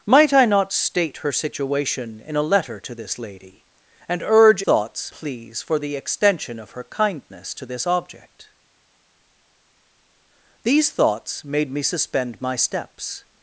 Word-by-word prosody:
Might 280 +6 +7
I 270 -2 +8
not 200 -3 +2
state 170 -5 0
her 145 - -3
situation 140 -6 -2
in 155 +4 -9
a 150 - +2
letter 175 +4 0
to 120 - -10
this 115 -1 -6
lady, 95 -4 -14 0.4
and 175 0 -3
urge 220 -2 +7
thoughts 110 - 0
pleas 115 -6 -8
for 155 -2 -1
the 145 -1 -5
extension 145 - 0
of 110 -2 -15
her 125 - -10
kindness 205 - -4
to 130 - -10
this 125 +4 -5
object? 180 0 -5 2.1
"These 290 +5 +4
thoughts 105 - -1
made 145 -1 -2
me 145 +2 -4
suspend 130 - -1
my 130 0 -3
steps. 125 - -3
145 Hz, 145 wpm, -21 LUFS, 125-195 Hz, 2.1 s, I